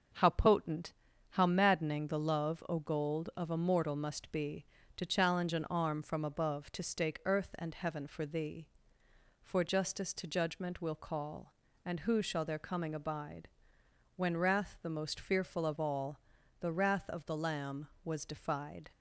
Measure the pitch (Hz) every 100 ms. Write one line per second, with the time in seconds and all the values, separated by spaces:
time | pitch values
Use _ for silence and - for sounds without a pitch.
0 | _ - - - 226 202 - 160 170 -
1 | _ _ _ - 180 180 202 170 156 147
2 | 151 151 151 156 151 165 - 170 151 151
3 | 147 156 165 - 165 165 175 180 156 147
4 | 151 - - 160 147 160 - - - -
5 | 180 - 180 180 175 165 - 170 160 151
6 | - 156 151 147 156 147 147 - 175 -
7 | 160 - 190 196 185 - 165 - 175 151
8 | 143 - 151 165 156 165 156 _ _ _
9 | _ - _ _ - 190 165 190 180 -
10 | 190 - 165 180 165 - 180 180 160 156
11 | - 156 147 160 - _ _ _ - 175
12 | 208 226 202 170 156 156 - 180 160 156
13 | 151 151 147 165 - _ _ _ _ _
14 | _ - 180 170 180 196 190 - 170 156
15 | 151 - - 190 185 180 160 147 156 139
16 | 135 156 _ - _ _ 175 165 196 196
17 | - 165 - 156 160 151 139 139 147 -
18 | 165 156 - 151 - 143 147 170 151 _